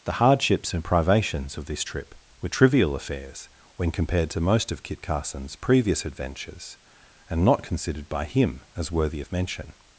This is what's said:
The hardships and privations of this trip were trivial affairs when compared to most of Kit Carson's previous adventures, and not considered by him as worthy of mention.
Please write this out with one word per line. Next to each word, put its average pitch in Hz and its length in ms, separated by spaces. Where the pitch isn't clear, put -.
The - 100
hardships - 600
and 85 100
privations 82 720
of 76 80
this 76 180
trip - 340
were - 80
trivial 127 460
affairs 69 540
when 85 160
compared 82 400
to 82 100
most 95 300
of 78 120
Kit - 200
Carson's 73 540
previous 117 500
adventures, - 720
and 85 140
not 120 200
considered 76 460
by 73 160
him 104 380
as 82 160
worthy 78 300
of 71 120
mention. 90 420